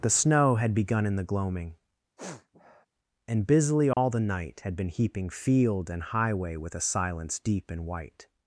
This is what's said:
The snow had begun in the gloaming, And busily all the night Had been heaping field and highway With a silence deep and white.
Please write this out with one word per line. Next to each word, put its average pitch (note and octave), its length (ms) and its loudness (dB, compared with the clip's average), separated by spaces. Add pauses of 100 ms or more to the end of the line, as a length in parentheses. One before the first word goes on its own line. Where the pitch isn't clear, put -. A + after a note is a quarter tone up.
The A#2 80 0
snow D3 460 4
had A2+ 180 2
begun G#2+ 320 2
in G2+ 100 0
the F#2+ 80 0
gloaming, F2+ 520 -2 (1500)
And A2 180 0
busily D3+ 420 4
all B2+ 220 2
the A#2 100 -2
night F#2 440 -4
Had F#2 120 -4
been F#2 120 -4
heaping F#2+ 400 -2
field A2 640 0
and E2+ 120 -6
highway F#2+ 540 -2
With D#2+ 180 -8
a F2 60 -10
silence E2+ 600 -4
deep G2+ 300 -2
and E2 160 -8
white. E2+ 420 -12 (200)